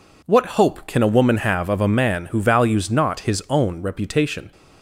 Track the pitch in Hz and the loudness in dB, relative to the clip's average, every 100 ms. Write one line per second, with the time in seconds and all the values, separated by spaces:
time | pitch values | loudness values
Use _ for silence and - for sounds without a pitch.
0 | _ - - 233 240 - 196 - - 123 | _ -20 0 0 2 2 2 0 -4 0
1 | 110 117 123 110 110 90 87 101 104 110 | 4 4 4 2 0 -2 -2 0 2 2
2 | 127 87 85 113 104 117 120 107 92 120 | 0 -2 -4 -2 2 2 2 0 0 0
3 | 139 - - 98 - 147 110 85 98 95 | 0 -2 -4 -6 -2 0 0 -4 -8 -6
4 | 98 151 151 - - _ _ - | -4 -2 -2 -6 -14 _ _ -20